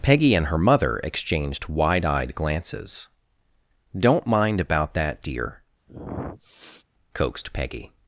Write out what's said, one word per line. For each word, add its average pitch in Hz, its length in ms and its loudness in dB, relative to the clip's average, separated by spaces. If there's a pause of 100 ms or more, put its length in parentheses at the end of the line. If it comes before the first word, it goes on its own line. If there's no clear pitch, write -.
Peggy 143 320 6
and 80 140 2
her 82 100 0
mother 87 460 4
exchanged 73 640 -4
wide 78 380 0
eyed 69 280 -2
glances." - 720 -2 (920)
Don't 120 260 4
mind 107 340 2
about 76 360 0
that, 78 260 -2
dear," 60 400 -6 (1500)
coaxed - 380 -4
Peggy. - 400 -8 (180)